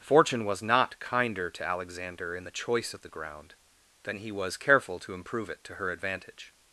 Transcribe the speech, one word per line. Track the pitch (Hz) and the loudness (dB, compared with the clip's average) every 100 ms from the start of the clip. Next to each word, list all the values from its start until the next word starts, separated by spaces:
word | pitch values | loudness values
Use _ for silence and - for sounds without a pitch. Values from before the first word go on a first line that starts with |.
Fortune | - 147 160 123 | 8 8 8 2
was | 104 98 | -2 -2
not | 107 123 123 - | 4 4 4 -2
kinder | - 123 120 95 87 | -2 0 0 -2 -6
to | - | -4
Alexander | 80 90 90 87 90 87 87 | -4 -4 -6 -8 -10 -8 -8
in | 90 | -8
the | 90 | -8
choice | - - 120 - | -8 -2 -2 -2
of | - | -12
the | 80 | -14
ground, | 80 78 76 76 - _ _ _ _ | -10 -10 -12 -18 -20 _ _ _ _
than | - 104 | -8 -8
he | 110 | -6
was | 101 92 - | -4 -4 -2
careful | - 135 - 90 | 6 6 6 -10
to | - | -8
improve | 90 90 117 95 | -10 -6 -6 -6
it | - | -10
to | - | -12
her | - 95 | -6 -4
advantage. | 87 95 95 - - - _ _ | -2 -4 -6 -10 -20 -20 _ _